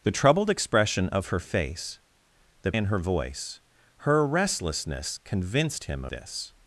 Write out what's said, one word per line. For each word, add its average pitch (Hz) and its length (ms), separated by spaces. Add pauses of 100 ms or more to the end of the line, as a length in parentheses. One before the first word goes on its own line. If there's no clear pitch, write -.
The 107 80
troubled 170 380
expression 107 600
of 95 180
her 98 100
face, 85 600 (640)
the 92 100
in 107 140
her 101 120
voice, 82 640 (380)
her 147 280
restlessness 95 920
convinced 107 680
him 67 260
this. - 420 (140)